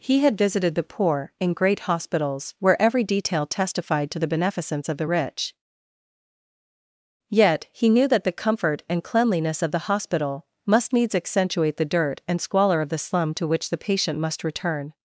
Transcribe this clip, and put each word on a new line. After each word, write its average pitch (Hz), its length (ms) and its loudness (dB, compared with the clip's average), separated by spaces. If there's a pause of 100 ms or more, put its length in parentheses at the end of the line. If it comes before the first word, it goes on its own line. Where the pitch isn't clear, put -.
He 269 180 2
had 277 140 4
visited 185 380 0
the 156 160 -4
poor 151 500 0
in 180 140 0
great 196 280 2
hospitals 151 800 -2
where 185 200 4
every 233 220 2
detail 185 440 -2
testified 165 680 -2
to 160 80 -6
the 156 80 0
beneficence 160 600 -4
of 147 80 -4
the 156 120 -4
rich; - 480 -4 (1700)
yet 202 440 4
he 226 180 2
knew 247 180 6
that 240 160 2
the 180 80 0
comfort 180 560 -2
and 175 160 -2
cleanliness 175 600 0
of 151 80 -2
the 170 180 -4
hospital 151 560 -4 (180)
must 226 300 2
needs 240 220 2
accentuate 170 640 0
the 151 120 -2
dirt 160 380 0
and 175 120 -2
squalor 190 420 2
of 147 80 -4
the 156 100 -4
slum 160 340 -2
to 165 140 -4
which 156 240 -2
the 160 60 -2
patient 190 420 -2
must 160 240 -4
return. 151 500 -4 (260)